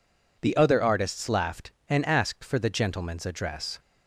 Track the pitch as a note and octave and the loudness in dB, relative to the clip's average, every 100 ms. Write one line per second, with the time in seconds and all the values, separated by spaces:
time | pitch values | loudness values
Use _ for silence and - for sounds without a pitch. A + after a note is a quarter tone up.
0 | _ _ _ _ A#2 - D3+ C3 A2+ G#2 | _ _ _ _ 0 4 4 6 4 2
1 | G2 - - G#2 E2+ E2 - _ _ C#3+ | 0 -4 -2 0 0 -6 -18 _ _ -2
2 | C#3+ D#3 - - - C3 A2 - G#2 F#2+ | 2 0 0 -6 -4 -2 0 0 -2 -2
3 | E2+ E2+ F#2 E2+ F2 D2+ - - _ _ | -6 -6 -8 -6 -6 -6 -10 -10 _ _